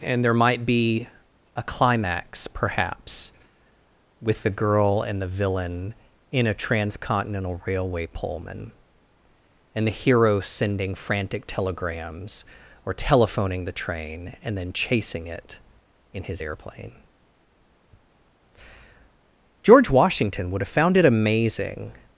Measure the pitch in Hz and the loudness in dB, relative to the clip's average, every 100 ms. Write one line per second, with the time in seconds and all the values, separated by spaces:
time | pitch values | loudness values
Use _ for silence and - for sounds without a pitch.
0 | - 123 120 117 120 123 120 120 113 110 | -2 0 2 4 2 2 0 2 2 -2
1 | 123 - _ _ _ - - - 127 117 | -4 -18 _ _ _ -12 -10 0 2 2
2 | 95 87 - - - - 107 - 87 - | -2 -4 -4 -2 -2 -2 -4 -2 -4 -4
3 | - - - _ _ _ _ _ _ _ | 0 0 0 _ _ _ _ _ _ _
4 | _ _ 110 - 110 98 107 104 101 98 | _ _ -2 0 -2 -2 2 4 4 2
5 | 110 101 95 92 98 92 87 87 98 - | -2 -4 -4 -2 0 0 -4 -6 -10 -12
6 | _ _ _ 135 117 101 - 113 104 - | _ _ _ 0 0 -2 -2 -2 0 -4
7 | - 104 104 101 92 87 - 95 92 87 | -2 -4 -2 -6 -6 -6 -4 -4 -4 -4
8 | 82 - 90 82 92 98 107 - _ _ | -6 -8 -8 -8 -10 -14 -14 -18 _ _
9 | _ _ _ _ _ _ _ 110 107 - | _ _ _ _ _ _ _ -2 -2 0
10 | - 123 113 101 - - 110 101 98 95 | 2 4 4 2 2 2 0 -2 -4 -6
11 | - 104 98 104 - - 95 87 87 82 | -4 -4 -4 -8 -6 -4 -4 -4 -6 -8
12 | 82 80 104 - - - - - - 92 | -10 -10 -2 -2 -4 -20 -20 -12 -8 -4
13 | - 139 110 - 98 92 90 - - 82 | 4 4 4 2 -2 -4 -6 -6 -6 -6
14 | 78 82 87 - - 98 90 - - 123 | -8 -12 -14 -12 -6 -6 -4 -6 0 2
15 | - 85 82 82 - - - _ _ _ | 2 -2 -8 -12 -14 -20 -20 _ _ _
16 | _ 101 - 90 78 - - - - - | _ -12 -8 -6 -6 -10 -14 -16 -18 -18
17 | _ _ _ _ _ _ _ _ _ - | _ _ _ _ _ _ _ _ _ -20
18 | _ _ _ _ _ - - - - _ | _ _ _ _ _ -20 -20 -20 -20 _
19 | _ _ _ _ _ _ - 262 254 131 | _ _ _ _ _ _ 8 8 10 4
20 | 180 - 107 - 90 98 113 - 165 185 | 4 2 -2 -2 -4 -4 -2 2 4 6
21 | 160 110 107 110 113 - 95 101 107 - | 6 4 2 2 2 0 -4 -8 -14 -16
22 | - | -20